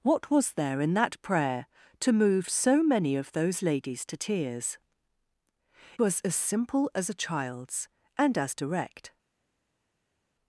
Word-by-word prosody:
What 290 +3 +2
was 290 -3 +4
there 140 -3 -2
in 155 +5 +1
that 235 +3 +1
prayer 145 -8 -1 0.3
to 255 - +3
move 200 -5 +4
so 265 +4 +5
many 220 - +3
of 135 +1 -5
those 170 +3 0
ladies 135 -7 -2
to 160 - -9
tears? 140 - -3 1.2
Was 200 -6 +3
as 190 -5 -1
simple 245 - +1
as 190 +1 0
a 215 - -5
child's 130 -5 -4 0.3
and 275 -2 +3
as 135 - -1
direct. 165 +5 -5
175 Hz, 135 wpm, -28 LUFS, 140-230 Hz, 1.2 s, so